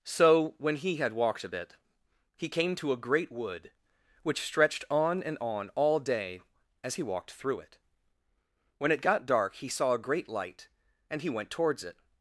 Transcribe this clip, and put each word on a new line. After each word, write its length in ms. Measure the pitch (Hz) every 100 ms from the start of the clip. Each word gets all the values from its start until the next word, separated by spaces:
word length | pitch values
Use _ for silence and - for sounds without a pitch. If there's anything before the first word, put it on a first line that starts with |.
So, 520 | - - 165 160 156 -
when 200 | 151 151
he 180 | 185 156
had 160 | 127
walked 300 | 113 117 -
a 60 | 92
bit, 280 | 87 87 - _ _ _ _ _ _
he 120 | 165
came 260 | 165 175 180
to 160 | 151
a 40 | 123
great 340 | 113 151 175
wood, 400 | 120 110 87 80 _ _ _ _ _
which 220 | 160 143
stretched 400 | - 160 151 - -
on 340 | 147 160 180
and 140 | 151 156
on 300 | 117 107 98
all 280 | - 151 156
day 420 | 135 117 95 92 _ _ _ _
as 120 | 131
he 80 | 160
walked 280 | 127 90 -
through 280 | - 135 107
it. 200 | 80 - _ _ _ _ _ _ _ _ _ _
When 160 | 143
it 80 | 147
got 240 | 170 -
dark 300 | 127 120 98
he 120 | - 135
saw 260 | - 135
a 60 | 120
great 300 | 117 160 -
light, 400 | 107 90 - - _ _ _ _
and 120 | -
he 80 | 165
went 200 | 110 104
towards 340 | - 165 131
it. 140 | 87 - _ _